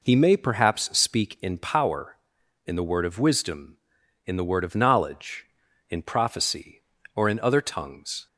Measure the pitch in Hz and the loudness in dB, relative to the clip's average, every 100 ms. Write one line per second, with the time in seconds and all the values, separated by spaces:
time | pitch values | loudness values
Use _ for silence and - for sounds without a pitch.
0 | - 123 170 196 127 110 110 - - - | 6 6 6 4 2 2 2 2 -2 0
1 | - 117 104 - 95 90 - 156 127 71 | 0 0 -2 -6 -6 -6 -2 0 0 -2
2 | 69 - _ _ _ _ - 87 85 87 | -10 -20 _ _ _ _ -6 -4 -2 -2
3 | 87 87 151 131 - 76 73 - _ _ | -2 0 2 2 -4 -10 -14 -20 _ _
4 | _ _ - 92 87 92 90 104 127 120 | _ _ -6 -4 0 0 0 2 4 4
5 | 73 69 - - - _ _ _ _ 85 | 0 -8 -14 -16 -18 _ _ _ _ -8
6 | - 120 117 - - - - _ _ _ | -4 -2 -2 -2 -4 -4 -12 _ _ _
7 | - - 107 107 123 143 - - 69 71 | -12 0 0 2 2 0 0 -8 -10 -12
8 | - - - | -12 -12 -12